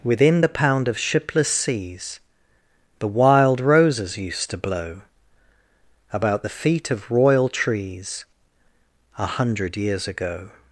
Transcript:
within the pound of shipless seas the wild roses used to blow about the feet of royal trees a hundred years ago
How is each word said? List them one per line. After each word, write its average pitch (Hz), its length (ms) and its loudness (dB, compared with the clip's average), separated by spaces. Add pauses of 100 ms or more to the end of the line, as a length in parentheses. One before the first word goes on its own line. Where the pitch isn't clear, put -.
within 139 380 4
the 160 100 4
pound 135 380 0
of 117 100 -2
shipless - 520 -2
seas 92 720 -6 (800)
the 110 80 -4
wild 131 540 4
roses 135 560 2
used - 320 -8
to 92 80 -6
blow 90 440 -6 (1080)
about 104 320 -2
the - 80 -8
feet - 400 -2
of 107 220 -6
royal 131 360 4
trees 95 800 -6 (920)
a 101 80 -2
hundred 101 500 -2
years 101 300 -4
ago 90 420 -8 (220)